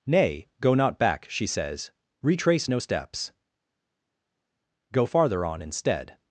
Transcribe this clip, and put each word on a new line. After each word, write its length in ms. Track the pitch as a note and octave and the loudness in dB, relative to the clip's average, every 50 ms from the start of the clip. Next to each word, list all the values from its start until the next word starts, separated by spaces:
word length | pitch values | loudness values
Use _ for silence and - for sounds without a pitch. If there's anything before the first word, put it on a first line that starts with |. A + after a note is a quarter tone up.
| _ | _
"Nay, 420 | C3 D3+ F#3+ D#3 F2 D2 D2 - _ _ _ | 2 2 2 2 2 -2 -8 -14 _ _ _
go 140 | - B2+ C3 | 2 2 4
not 260 | C3 C3+ C3 A2 _ | 4 2 0 2 _
back," 280 | B2 G#2 D#2 - - - | 2 2 2 0 -6 -12
she 160 | - - A2 | -6 -4 -4
says; 440 | F#2+ - - D2+ D2 D2 D2 - - _ _ _ _ _ _ | -4 -2 -4 -4 -4 -6 -8 -12 -16 _ _ _ _ _ _
"Retrace 480 | - C#3+ F#3 E3+ - F3 E3+ D#3 - | 0 0 0 2 2 2 2 2 0
no 120 | - B2+ | -2 -2
steps. 560 | B2 - - G2 D#2+ - _ - - - - _ _ _ _ _ _ _ _ _ _ _ _ _ _ _ _ _ _ _ _ _ _ _ _ _ _ _ _ _ _ _ _ | -4 -2 -2 -4 -4 -4 _ -10 -12 -12 -12 _ _ _ _ _ _ _ _ _ _ _ _ _ _ _ _ _ _ _ _ _ _ _ _ _ _ _ _ _ _ _ _
Go 140 | - B2+ A#2+ | 0 0 0
farther 420 | - - E3 D#3+ C3 G2 F2+ F2 | 2 2 2 2 2 2 0 -2
on 160 | E2 D#2+ F2 | -2 -4 -8
instead." 560 | E2 D#2 - - - C#3+ G2 C#2+ C2 C2+ - _ _ _ | -10 -10 -12 -4 -2 -2 -2 -2 -4 -12 -18 _ _ _